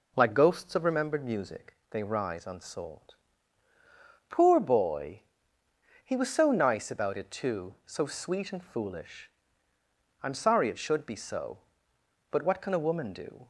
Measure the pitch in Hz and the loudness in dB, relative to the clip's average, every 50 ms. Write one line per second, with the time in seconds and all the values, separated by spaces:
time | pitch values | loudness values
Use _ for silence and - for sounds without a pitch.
0 | _ _ _ 131 123 113 104 131 147 175 180 - - - - 185 160 170 160 151 | _ _ _ 4 4 4 6 6 6 6 6 2 -12 -4 -4 0 0 2 0 0
1 | 151 156 156 147 135 120 113 101 92 - - - - - _ _ _ _ - 110 | -2 -2 -4 -4 -4 -4 -4 -4 -4 -8 -12 -16 -16 -20 _ _ _ _ -6 -6
2 | 104 101 110 107 101 90 85 85 - 98 92 87 - - - 98 87 82 73 - | -4 -2 -4 -4 -2 -4 -6 -8 -10 -12 -12 -12 -14 -12 -12 -10 -10 -10 -14 -18
3 | _ - _ _ _ _ _ _ _ _ _ _ _ _ _ _ _ _ - - | _ -20 _ _ _ _ _ _ _ _ _ _ _ _ _ _ _ _ -20 -20
4 | - - - _ _ _ - - 339 359 359 311 196 127 127 110 92 82 76 73 | -20 -20 -20 _ _ _ 4 6 8 8 8 6 6 4 4 4 4 2 -2 -4
5 | 71 76 95 104 _ _ _ _ _ _ _ _ _ _ _ _ _ _ _ _ | -6 -10 -12 -16 _ _ _ _ _ _ _ _ _ _ _ _ _ _ _ _
6 | _ _ 262 254 262 262 - - 320 294 262 180 147 127 113 104 - - 127 - | _ _ -2 -2 -2 0 4 4 4 4 6 6 4 4 4 2 -4 -8 -4 -4
7 | 104 98 101 101 95 _ - - - 131 113 98 90 92 - _ _ - - - | -2 -2 -4 -6 -10 _ -12 -4 -4 -2 -2 -2 -6 -10 -14 _ _ -12 -4 -4
8 | 151 143 - - - - 180 196 196 - 202 180 - - - 117 107 98 92 82 | -4 -4 -4 -10 -6 -4 -4 -4 -4 -8 -10 -12 -12 -8 -6 -4 -4 -4 -6 -10
9 | 73 - - - - _ _ _ _ _ _ _ _ _ _ _ _ _ _ _ | -12 -14 -18 -20 -20 _ _ _ _ _ _ _ _ _ _ _ _ _ _ _
10 | _ _ _ _ - 135 135 - - 220 233 214 147 110 90 - - - 151 151 | _ _ _ _ -8 -8 -8 0 2 2 4 4 2 0 -2 -6 -2 -2 -2 -2
11 | 151 - 110 - - - 107 82 69 57 - - _ _ _ _ _ _ _ _ | -2 -8 -12 -12 -10 -8 -8 -8 -8 -8 -12 -16 _ _ _ _ _ _ _ _
12 | _ _ _ _ _ _ - 147 143 175 185 185 - 202 190 170 151 160 165 170 | _ _ _ _ _ _ -2 0 0 0 -2 -2 -2 -2 -2 0 0 0 -2 -2
13 | 139 104 87 - 78 57 52 - - | -4 -8 -8 -10 -12 -14 -14 -16 -20